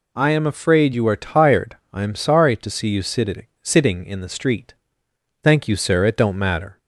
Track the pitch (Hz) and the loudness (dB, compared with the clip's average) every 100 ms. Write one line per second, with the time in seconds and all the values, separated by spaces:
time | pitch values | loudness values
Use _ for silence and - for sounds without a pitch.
0 | _ 117 143 156 151 - - 160 143 123 | _ -4 0 0 -2 -4 2 4 4 2
1 | 113 104 - 151 156 104 - - _ - | 0 -2 0 2 4 4 0 -16 _ -6
2 | 104 101 - 160 156 110 107 - 110 101 | -6 -4 0 4 4 0 -6 -6 -4 -4
3 | 92 - 101 87 _ _ - 170 139 87 | -4 -4 -4 -6 _ _ 0 2 2 -4
4 | 87 98 92 - 135 107 - _ _ _ | -8 -10 -10 -6 -4 -4 -8 _ _ _
5 | _ _ _ _ 151 151 - 101 - 90 | _ _ _ _ 2 2 0 -4 0 0
6 | 104 - 110 95 95 85 98 _ | 0 2 -2 0 -4 -4 -8 _